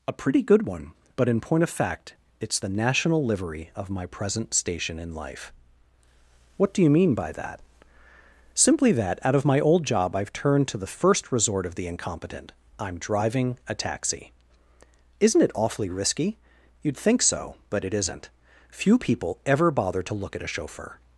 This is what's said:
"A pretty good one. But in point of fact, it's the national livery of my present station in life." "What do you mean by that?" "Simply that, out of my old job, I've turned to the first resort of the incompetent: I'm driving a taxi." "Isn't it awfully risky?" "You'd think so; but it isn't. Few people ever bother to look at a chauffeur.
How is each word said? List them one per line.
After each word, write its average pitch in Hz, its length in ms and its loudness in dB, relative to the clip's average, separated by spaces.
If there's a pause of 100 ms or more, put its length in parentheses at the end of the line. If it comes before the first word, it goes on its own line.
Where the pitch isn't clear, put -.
"A 127 60 -6
pretty 247 280 0
good 214 240 4
one. 85 280 -10 (220)
But 123 140 2
in 117 120 2
point 160 200 0
of 170 80 2
fact, - 460 -6 (240)
it's - 200 -4
the 101 120 -4
national 131 560 0
livery 87 500 -4
of 95 160 -8
my 92 160 -6
present 107 480 -6
station 85 440 -4
in 85 160 -10
life." 76 380 -12 (1040)
"What 196 160 2
do 208 80 0
you 156 100 8
mean 160 240 6
by 82 180 -4
that?" - 280 -12 (960)
"Simply 269 380 6
that, 98 320 0
out 131 100 4
of 139 100 2
my 139 140 4
old 156 260 4
job, 92 300 0
I've 98 180 -4
turned 143 360 2
to - 80 -8
the 95 100 -6
first - 460 0
resort 101 340 0
of 87 80 -8
the 90 140 -6
incompetent: - 640 -10 (260)
I'm 92 200 -8
driving 113 680 -2
a 110 80 -6
taxi." - 580 -8 (840)
"Isn't 226 240 4
it - 140 4
awfully 107 340 -2
risky?" 139 480 -2 (440)
"You'd 143 140 -2
think 247 240 2
so; - 360 -2 (120)
but 101 160 -2
it 95 80 -4
isn't. - 380 -4 (400)
Few 226 280 4
people - 460 -2
ever 147 280 2
bother 92 320 0
to 110 100 -6
look 98 220 -8
at - 60 -6
a - 40 -8
chauffeur. - 540 -10 (160)